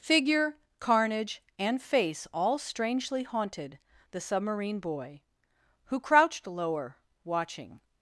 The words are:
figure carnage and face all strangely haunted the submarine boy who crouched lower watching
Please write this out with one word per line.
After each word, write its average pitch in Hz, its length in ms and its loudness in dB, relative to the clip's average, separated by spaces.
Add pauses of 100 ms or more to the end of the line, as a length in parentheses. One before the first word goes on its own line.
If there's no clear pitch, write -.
figure 302 560 4 (220)
carnage 220 640 0 (160)
and 226 200 0
face 190 540 0
all 202 240 2
strangely 254 640 -4
haunted 196 560 -6 (340)
the 180 80 -6
submarine 208 580 -2
boy 147 440 -8 (640)
who 262 140 -2
crouched 302 460 4
lower 165 520 -4 (260)
watching 165 560 -6 (220)